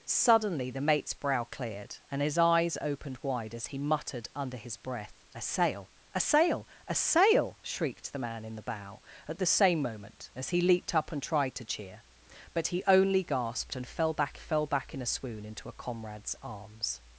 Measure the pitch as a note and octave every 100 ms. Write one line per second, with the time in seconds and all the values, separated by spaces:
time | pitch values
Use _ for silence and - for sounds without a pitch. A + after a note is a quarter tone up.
0 | - - - A3+ G#3+ D#3+ B2+ C3 D3 D3+
1 | - - C#3+ C3 A#2 - A#2+ G2+ G#2 -
2 | _ C#3 D3 D3+ E3+ E3+ E3+ - D3 C#3+
3 | C#3 C3 C#3 B2 A2 A#2 - C3+ D3 D3+
4 | - B2+ A2 D3+ C3 B2 B2 - B2+ A#2+
5 | G#2 - - - - - E3+ G2+ F#2+ _
6 | _ F#3 - D4+ F4 C3 - - - E3+
7 | - D#4+ G#4 D#4+ A2 - - - D3+ -
8 | - C3+ B2 A2+ A2+ A2 G#2+ G#2+ G2 G2+
9 | - - - E3 F3+ - F#3+ E3+ C3 A2
10 | G#2 - - B2 - F3 F3+ F3+ - E3
11 | - D3 - D#3 C3+ - A#2 - F#2+ G#2
12 | - - - - - E3 - F3 G3 F#3+
13 | G3 F#3+ F#3 C3+ A#2 A#2 - C3 B2+ -
14 | D#3+ D#3 C#3+ - - D#3 D3+ C#3 - C#3
15 | B2 - B2+ A2 G#2 A2 B2 - - A#2
16 | A2 G#2+ - - C3+ G#2 G2+ A2 - -
17 | -